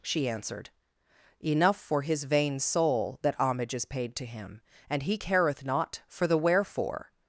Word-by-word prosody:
She 150 -5 -1
answered, 110 -3 -6 0.7
'Enough 170 +6 +4
for 150 -7 -1
his 150 0 -1
vain 145 -1 +2
soul 165 +3 +1
that 145 - 0
homage 125 -2 0
is 125 -1 -2
paid 125 -3 -6
to 130 - -5
him, 110 -3 -12 0.3
and 145 -1 -1
he 205 +8 0
careth 170 -8 +1
not 135 0 -2
for 175 - -1
the 165 -1 +4
wherefore!' 175 +5 0
145 Hz, 165 wpm, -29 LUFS, 130-165 Hz, 0.7 s, Enough